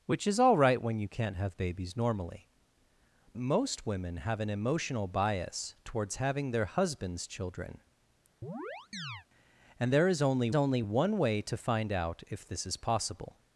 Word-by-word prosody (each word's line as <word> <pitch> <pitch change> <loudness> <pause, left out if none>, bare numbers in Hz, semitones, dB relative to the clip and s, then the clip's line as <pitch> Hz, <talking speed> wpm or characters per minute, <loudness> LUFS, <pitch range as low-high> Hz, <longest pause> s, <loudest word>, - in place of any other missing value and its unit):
Which 165 - 0
is 205 +3 +3
all 250 -3 +9
right 130 -3 +7
when 115 -1 -2
you 105 - -3
can't 100 0 -4
have 100 -2 -3
babies 90 0 -5
normally. 115 -7 -2 0.9
Most 190 - 0
women 90 -5 -4
have 110 +4 -3
an 110 -1 -2
emotional 115 - -1
bias 95 -1 -1
towards 105 -1 -4
having 135 0 -1
their 115 -2 +1
husband's 120 - -2
children. 90 -2 -9 2.0
And 120 +1 +1
there 155 +6 +7
is 180 -6 +2
only 130 -4 +3
only 135 -4 +3
one 135 - +2
way 110 -10 +2
to 120 - -4
find 110 -3 -1
out 85 -3 -2
if - - -10
this - - -5
is - - -2
possible." - - -2
115 Hz, 155 wpm, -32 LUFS, 100-140 Hz, 2.0 s, all